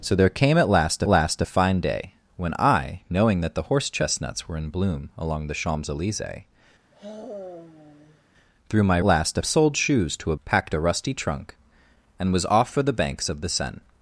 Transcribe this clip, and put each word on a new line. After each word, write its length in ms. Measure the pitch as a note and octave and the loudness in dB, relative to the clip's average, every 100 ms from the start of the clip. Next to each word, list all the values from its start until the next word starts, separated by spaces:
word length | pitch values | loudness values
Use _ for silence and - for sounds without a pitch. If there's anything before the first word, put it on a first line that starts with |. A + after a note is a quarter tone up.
So 140 | - | 0
there 140 | F#2+ F#2+ | 4 4
came 280 | - C#3 D#3+ | 4 4 4
at 100 | C3+ | 4
last 360 | F#2 D#2 - A2+ | 4 2 0 4
last 360 | F2+ D#2 - | 4 2 -2
a 40 | |
fine 360 | E2+ - F#2 F#2 | 0 2 2 2
day 340 | D#2+ G#1+ - _ _ - | 0 -4 -8 _ _ -6
when 160 | F2 - | -6 0
I, 440 | C3+ G2+ C2 E2+ _ | 2 2 -2 -12 _
knowing 320 | F2+ A2+ F#2 | 2 2 2
that 140 | E2 | 0
the 80 | - | -4
horse 280 | - C#3 - | -2 -2 -2
chestnuts 580 | - D2+ - C2 - - | -4 -2 -2 -6 -8 -8
were 100 | D#2+ | -6
in 120 | D#2 | -6
bloom 400 | E2+ F#2+ D2 D2 - | -2 -2 -2 -8 -8
along 300 | E2 D2+ D2+ | -4 -4 -4
the 80 | |
Champs 340 | D2+ F2 D#2 D2+ | -4 -4 -4 -4
Elysees, 560 | D2 F#2+ G#2+ - G1+ - _ _ _ _ _ G3+ G#3+ A#3+ G#3 F#3 F3 E3 D#3 D3+ D3 D3+ _ _ _ _ _ _ | -4 -4 -4 -8 -10 -18 _ _ _ _ _ -16 -14 -14 -12 -14 -16 -20 -20 -20 -20 -20 _ _ _ _ _ _
threw 140 | A2 | 2
my 180 | G2 F2 | 4 4
last 360 | G2 D#2+ D#2+ - | 4 2 2 -4
soled 320 | - D#3+ D#3 D3 | 0 2 2 2
shoes 400 | - C#3 D#2 - | 0 0 0 -4
to 140 | - | -4
a 40 | D2+ | -4
packed 300 | - G2+ - | 0 -2 0
a 60 | D#2+ | 0
rusty 340 | E2+ E2+ - | 0 0 -6
trunk, 400 | C3 - C#2+ - _ _ _ _ _ _ _ | -6 -6 -6 -10 _ _ _ _ _ _ _
and 140 | F#2 | 0
was 120 | F#2 | 0
off 240 | - G#2+ B2 | 4 2 4
for 140 | - | 0
the 100 | C#3 | 0
banks 360 | A2 D2 C2+ - | 0 -2 -2 -6
of 120 | D2+ | -6
the 80 | F2 | -6
Seine. 340 | - C#2 - _ _ | -4 -6 -8 _ _